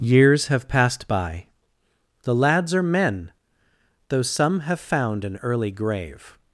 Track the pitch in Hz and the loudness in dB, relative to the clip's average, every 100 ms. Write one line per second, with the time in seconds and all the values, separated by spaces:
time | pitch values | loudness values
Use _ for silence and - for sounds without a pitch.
0 | 117 127 139 147 - 135 - 139 123 - | 6 6 8 4 0 -4 0 0 2 -2
1 | - 101 85 82 - _ _ _ _ _ | -4 -2 -2 -8 -14 _ _ _ _ _
2 | _ _ - 120 139 165 170 185 180 175 | _ _ -2 0 2 2 0 -2 0 0
3 | 175 95 85 _ _ _ _ _ _ _ | 0 -4 -10 _ _ _ _ _ _ _
4 | _ 131 127 - 151 190 151 175 - 156 | _ -2 -2 -2 0 0 -4 -8 -2 -2
5 | 120 104 98 95 123 120 107 98 110 101 | 0 -4 -6 -8 -4 -2 -4 -4 -4 -4
6 | 80 - - - _ | -6 -14 -20 -20 _